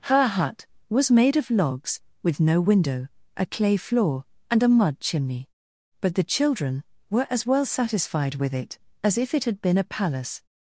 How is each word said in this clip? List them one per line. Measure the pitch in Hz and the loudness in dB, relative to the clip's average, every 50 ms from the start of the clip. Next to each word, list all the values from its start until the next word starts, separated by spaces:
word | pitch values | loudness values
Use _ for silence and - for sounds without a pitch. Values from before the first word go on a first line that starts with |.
| - | 0
Her | - 269 277 269 | 2 2 4 4
hut | 226 196 190 156 135 - - - _ - - - _ | 2 2 0 -2 -2 -2 -8 -20 _ -20 -20 -10 _
was | 214 254 285 - | 0 0 2 4
made | 247 233 233 269 277 | 4 6 6 4 2
of | 311 247 - | 0 0 0
logs, | 240 208 165 139 135 131 _ - - - - - _ _ - | 0 0 2 0 -2 -4 _ -10 -10 -10 -12 -20 _ _ -2
with | 175 147 - | -2 0 2
no | 156 160 160 175 | 2 2 4 2
window, | 175 185 214 202 165 143 131 127 127 - _ - - _ _ | 2 4 2 2 2 0 -2 -4 -6 -10 _ -20 -20 _ _
a | - 185 | -6 -6
clay | _ - - 214 202 208 | _ -2 -2 0 0 0
floor, | 190 - - 240 240 214 160 135 131 - _ - - _ _ | -2 -2 -2 0 0 0 0 -2 -4 -8 _ -20 -20 _ _
and | 233 220 247 | 0 2 4
a | |
mud | 240 240 233 214 156 139 _ | 4 4 4 4 2 0 _
chimney. | - - - 151 139 127 127 123 131 _ _ _ _ _ _ _ _ _ _ _ | -8 -4 -4 -2 -2 -4 -6 -8 -10 _ _ _ _ _ _ _ _ _ _ _
But | - 185 170 | -4 -2 0
the | 196 170 | 0 -2
children | - - - 285 294 269 - 147 131 131 139 - _ - - _ _ | -2 -2 0 0 0 0 -2 -2 -4 -4 -6 -8 _ -20 -20 _ _
were | 196 233 269 - | -2 -2 -2 -2
as | 254 240 - | -4 -4 0
well | 240 262 277 277 | 0 0 0 0
satisfied | 262 - - 247 226 226 185 - - - 151 143 139 135 | -2 -2 -2 -2 -2 -2 -4 -4 -2 -2 -2 -2 -2 -2
with | 135 139 135 135 | -2 -4 -2 -2
it | 127 123 - - _ - - _ _ - | -4 -6 -8 -14 _ -20 -20 _ _ -2
as | 208 190 | -2 0
if | 233 254 - - | 0 -2 -2 -2
it | 294 - | -2 -2
had | 247 202 - | -2 -6 -2
been | - 180 175 | 0 0 2
a | 190 190 | 2 0
palace. | _ - - 208 165 135 131 127 - - - _ _ _ _ _ | _ -4 -4 -2 -2 -2 -4 -6 -8 -12 -14 _ _ _ _ _